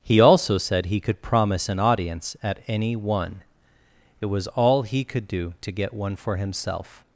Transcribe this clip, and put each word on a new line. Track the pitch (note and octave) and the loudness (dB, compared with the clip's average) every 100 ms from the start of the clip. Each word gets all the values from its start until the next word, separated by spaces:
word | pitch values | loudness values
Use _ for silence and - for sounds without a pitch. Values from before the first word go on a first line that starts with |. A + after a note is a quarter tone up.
He | - A2 | 4 8
also | A#2+ F3+ - F#2+ | 8 8 4 -2
said | - F#2 | 0 -2
he | F2 G#2 | 0 -2
could | - G2+ | -2 -6
promise | - A#2 G#2 F#2+ - | 0 0 2 -2 -2
an | F#2+ | 0
audience | A2 A2 F2 E2 - - | 2 2 -2 -6 -10 -8
at | G#2 G2 - | -6 -6 -4
any | G#2+ A2 | -4 -2
one. | A#2 G#2 G#2 F2 F2+ - _ _ _ _ _ _ _ | -4 -2 -2 -2 -8 -18 _ _ _ _ _ _ _
It | G#2 | -4
was | G2+ F2+ | -2 -2
all | - A#2+ C3+ | 2 4 2
he | A2 C3 | 0 -4
could | C3 B2+ G#2 | -2 -6 -4
do | F2+ F2 E2+ | -6 -6 -8
to | - | -10
get | F#2+ G2 | -6 -6
one | G#2 G2+ | -4 -6
for | G2 - | -6 -4
himself. | F#2+ G2 F#2 - F2 F2 - _ | -4 -4 -4 -6 -6 -10 -20 _